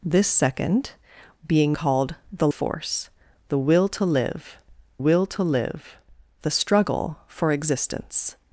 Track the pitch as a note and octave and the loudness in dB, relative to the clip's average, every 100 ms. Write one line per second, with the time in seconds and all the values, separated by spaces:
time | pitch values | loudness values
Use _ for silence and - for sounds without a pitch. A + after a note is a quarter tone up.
0 | E3+ F3+ G3+ - C3 - - G#3+ - - | 2 2 2 0 0 0 0 0 -2 -16
1 | _ - - _ - D#3 D3 D3 D#3 C3 | _ -20 -20 _ 0 2 4 2 0 0
2 | C3+ E3 - F#3+ D3+ - - - - - | -2 -6 -16 0 0 0 -4 -4 -6 -10
3 | - _ _ _ _ C#3 C3+ E3 G3 - | -10 _ _ _ _ -2 4 4 2 0
4 | F#3 C#3 A#2+ - - - _ - _ - | 0 2 0 -6 -14 -20 _ -20 _ -2
5 | C#3+ E3+ F#3+ - F3 C3 - - - - | 2 2 2 -2 0 0 -2 -8 -14 -20
6 | _ - - _ D3+ - - G#3 E3+ - | _ -20 -20 _ -4 -4 2 2 4 -2
7 | - D#3 _ - D#3+ D3 D#3 C3 - - | -4 -8 _ -2 0 0 0 -2 -2 -6
8 | - - - - _ | -8 -10 -10 -14 _